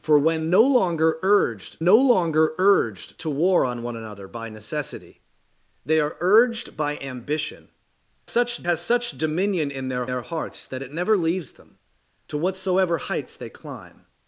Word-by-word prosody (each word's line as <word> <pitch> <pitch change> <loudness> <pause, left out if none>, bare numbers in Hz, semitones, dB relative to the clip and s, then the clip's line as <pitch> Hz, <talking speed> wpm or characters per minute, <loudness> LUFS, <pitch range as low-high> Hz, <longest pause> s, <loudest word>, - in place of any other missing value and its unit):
For 155 -2 +4
when 160 +2 +1
no 185 +6 +6
longer 170 - +2
urged 175 - 0
no 180 +6 +7
longer 165 - +3
urged 185 - +1
to 160 -1 -2
war 170 +6 +2
on 125 -2 -3
one 120 0 -5
another 105 -4 -9
by 115 +2 -8
necessity, 110 +7 -3 0.6
they 160 0 +2
are 150 0 -3
urged 225 +5 +3
by 150 -1 -2
ambition, 140 +3 -5 0.6
such 240 0 +2
has 175 -1 +2
such 240 0 +2
dominion 160 0 -1
in 135 -1 -5
their 125 -1 -2
their 125 0 -3
hearts 155 +6 -3
that 130 0 -6
it 135 0 -9
never 180 +7 +1
leaves 170 -3 -1
them - - -24 0.5
to 150 - -4
whatsoever 185 0 +1
heights - - -3
they - - -9
climb. - - -13
160 Hz, 160 wpm, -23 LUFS, 135-185 Hz, 0.6 s, no